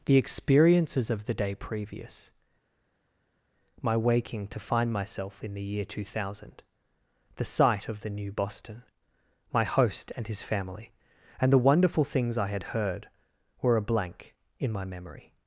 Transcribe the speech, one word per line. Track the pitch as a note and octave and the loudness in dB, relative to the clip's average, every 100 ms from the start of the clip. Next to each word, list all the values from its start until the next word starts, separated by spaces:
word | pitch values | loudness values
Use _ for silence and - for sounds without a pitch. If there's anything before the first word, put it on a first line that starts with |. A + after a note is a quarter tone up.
The | - C3+ | 6 4
experiences | - - - C#3 E3 F3 D#3+ C3+ A2+ | 4 -2 4 6 8 6 2 0 0
of | A2 G#2+ | -2 -2
the | |
day | A2 G2+ | -2 -2
previous, | G2 - G#2+ G2+ F#2 F2 - - _ _ _ _ _ _ _ _ _ _ _ _ _ _ - | -4 -6 -6 -6 -10 -12 -14 -16 _ _ _ _ _ _ _ _ _ _ _ _ _ _ -6
my | A#2 | 0
waking | A2+ A#2 A#2+ - A2 G2+ | 2 2 2 0 -8 -8
to | A2 | -10
find | - A#2+ A#2 | -2 0 0
myself | G#2+ F#2+ - G2 - | -2 -4 -6 -6 -8
in | G#2 | -10
the | G2+ | -6
year | G2+ G#2 | -4 -4
two | G2 - | -4 -6
thousand, | G#2 A2 G2 G#2 - - _ _ _ _ _ _ _ | -6 -6 -6 -8 -12 -20 _ _ _ _ _ _ _
the | - | -6
sight | A#2+ - C3+ G#2 - | -2 4 4 2 -6
of | G#2+ | -8
the | G#2+ | -8
new | G2+ G2+ | -6 -6
Boston, | G#2 G2 - - A2 - _ _ _ _ _ _ | -4 -4 -6 -12 -16 -18 _ _ _ _ _ _
my | A#2+ | -2
host | G#2+ - A#2 - - - | 2 4 2 0 -10 -8
and | |
his | A2 G#2 | -6 -6
family, | - G2+ F#2 F#2 A2+ _ _ _ _ - | -2 -4 -2 -10 -14 _ _ _ _ 0
and | C3 | 4
the | C3 | 6
wonderful | B2 D#3 F3+ - | 6 6 4 2
things | C#3 C3+ A#2+ | 0 0 0
I | A#2 G2 | -2 -2
had | G2+ - | -4 -4
heard, | A2+ G#2 F2+ - _ _ _ _ _ | -2 -2 -4 -10 _ _ _ _ _
were | B2+ A2+ | 2 2
a | |
blank | G#2 A2+ F2+ - - _ _ _ | 2 -2 -2 -10 -20 _ _ _
in | C3 | -4
my | G#2 | -2
memory. | F#2+ F#2 F2+ - - _ | -6 -8 -12 -14 -20 _